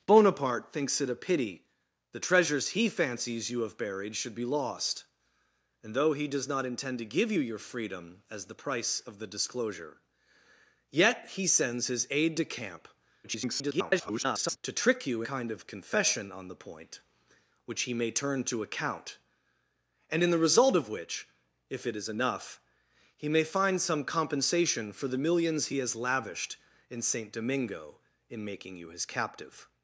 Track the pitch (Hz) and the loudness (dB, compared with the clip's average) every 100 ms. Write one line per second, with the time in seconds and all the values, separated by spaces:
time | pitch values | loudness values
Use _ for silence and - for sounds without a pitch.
0 | - 220 208 160 135 120 - 151 139 - | 10 10 10 6 0 0 -2 -4 -2 0
1 | 131 120 - 170 110 90 _ _ _ _ | 0 -2 0 0 0 -6 _ _ _ _
2 | _ - - 180 151 143 - 196 226 - | _ -8 4 4 4 0 0 2 0 2
3 | 147 117 123 117 107 120 110 - 107 95 | 0 0 -4 -4 -2 -2 -2 -4 -6 -4
4 | 104 107 123 110 120 147 123 90 - - | -6 -6 -6 -4 -2 -2 -2 -4 -4 -4
5 | - _ _ _ _ _ _ _ 110 113 | -10 _ _ _ _ _ _ _ -4 2
6 | 156 143 147 139 127 139 127 120 135 123 | 2 2 0 -2 -2 -2 -2 -4 -4 -6
7 | 110 143 220 202 123 107 - 123 107 92 | -2 0 2 2 0 -4 -6 -6 -4 -6
8 | 85 92 _ 107 101 107 - 127 110 - | -12 -18 _ -12 -12 -8 -4 -2 -2 -4
9 | - 101 104 104 - 123 113 90 78 - | -8 -10 -10 -4 -4 -2 -4 -4 -12 -16
10 | _ _ _ _ _ - _ _ _ 139 | _ _ _ _ _ -20 _ _ _ 4
11 | 208 254 - - 180 - 131 120 117 123 | 4 4 -8 -4 2 2 2 0 -2 -2
12 | - 143 165 156 156 - 104 85 - _ | 0 0 0 0 -4 -4 -8 -10 -18 _
13 | _ _ - 110 123 - 139 143 - 185 | _ _ -10 -4 -4 -2 -2 0 2 0
14 | - 110 135 110 - - - - 240 254 | 0 -2 0 0 -2 -4 -6 2 2 4
15 | 139 117 113 135 117 107 - 101 - 214 | 0 -2 -2 -4 -4 -6 -10 -14 0 2
16 | 190 123 98 92 92 92 101 80 82 - | 2 0 -4 -10 -12 -14 -14 -16 -16 -20
17 | _ _ _ _ _ _ - 110 - 117 | _ _ _ _ _ _ -8 -4 -2 0
18 | 117 110 139 135 - 117 101 - 151 85 | 0 0 -2 -2 -2 -4 -4 -4 -4 -4
19 | - - _ _ _ _ _ _ _ _ | -10 -18 _ _ _ _ _ _ _ _
20 | _ 160 175 170 160 208 269 190 110 101 | _ 2 4 6 6 8 8 6 2 -6
21 | 82 - - _ _ _ _ 135 123 107 | -6 -10 -12 _ _ _ _ -6 -4 -4
22 | 101 107 127 98 - - _ _ _ _ | -4 0 0 0 -8 -18 _ _ _ _
23 | _ _ 151 160 156 190 196 185 - 156 | _ _ 2 2 2 2 4 2 2 0
24 | 131 165 156 143 131 175 175 - 107 98 | 0 0 0 0 2 4 2 0 -4 -4
25 | 135 127 151 175 165 156 - 139 123 117 | -2 0 2 2 2 0 -2 -2 -2 -2
26 | 123 131 101 85 - - _ _ _ 120 | 0 0 -2 -8 -8 -10 _ _ _ -4
27 | - 120 107 117 117 135 113 87 76 73 | -2 -2 -4 -4 -2 0 -2 -4 -10 -18
28 | _ _ _ 117 104 98 95 90 82 87 | _ _ _ -8 -8 -8 -10 -12 -12 -10
29 | - 131 110 - - - - _ | -6 -2 -4 -6 -16 -16 -20 _